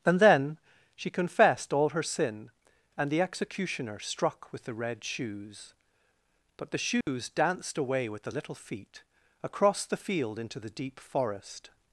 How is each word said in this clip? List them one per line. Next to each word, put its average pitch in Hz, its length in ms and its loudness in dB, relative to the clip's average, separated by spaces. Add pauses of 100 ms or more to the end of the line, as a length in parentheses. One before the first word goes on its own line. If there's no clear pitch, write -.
And 180 140 6
then 156 380 8 (380)
she - 140 -8
confessed 180 640 4
all 147 160 4
her 151 140 -2
sin, 110 460 -4 (480)
and 143 140 -2
the 156 100 2
executioner 165 800 -6
struck - 520 -4
with - 140 -14
the 127 80 -8
red 117 300 -6
shoes; 104 720 -10 (840)
but - 140 -8
the 151 80 -4
shoes 139 500 -2
danced - 480 0
away 131 320 -2
with 104 140 -10
the 110 120 -8
little 143 220 -8
feet - 480 -14 (400)
across - 420 2
the - 120 -2
field 120 420 -2
into 117 220 -8
the 110 100 -10
deep 135 300 -10
forest. - 680 -6 (220)